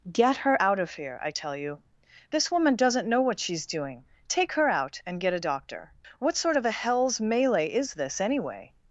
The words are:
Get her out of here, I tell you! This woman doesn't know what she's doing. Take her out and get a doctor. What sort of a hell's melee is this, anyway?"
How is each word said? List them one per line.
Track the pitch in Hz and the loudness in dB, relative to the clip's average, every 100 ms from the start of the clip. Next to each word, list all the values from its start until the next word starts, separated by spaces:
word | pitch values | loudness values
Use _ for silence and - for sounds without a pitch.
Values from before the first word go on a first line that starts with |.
| 185 | -2
Get | 170 240 269 | 2 4 4
her | 269 269 | 2 4
out | 190 196 | 4 2
of | 170 | -2
here, | - 139 123 | -6 -10 -8
I | 156 | -8
tell | - 151 143 | -6 -8 -6
you! | 147 147 _ _ _ - _ | -6 -8 _ _ _ -20 _
This | 302 - | -2 0
woman | 349 311 240 | 2 4 4
doesn't | 254 240 196 | 2 2 0
know | 240 | 2
what | 262 202 | 2 0
she's | - 165 - | -4 -6 -4
doing. | 160 139 123 - - - | -6 -6 -10 -20 -20 -4
Take | - 370 | 0 0
her | - 294 | 2 2
out | 165 135 - - | 2 -2 -6 -8
and | 180 | -2
get | 185 | 0
a | 175 | 0
doctor. | 165 139 - 87 85 - - - | -2 -4 -6 -14 -14 -20 -20 -2
What | 285 - | -2 0
sort | 339 294 | 0 2
of | 233 | 0
a | |
hell's | 214 233 247 254 240 | -2 0 2 2 0
melee | 214 233 262 196 156 | 0 2 4 2 2
is | 233 269 | 0 -2
this, | 156 135 - | -4 -6 -2
anyway?" | 202 277 147 101 87 _ _ | -2 0 -4 -8 -14 _ _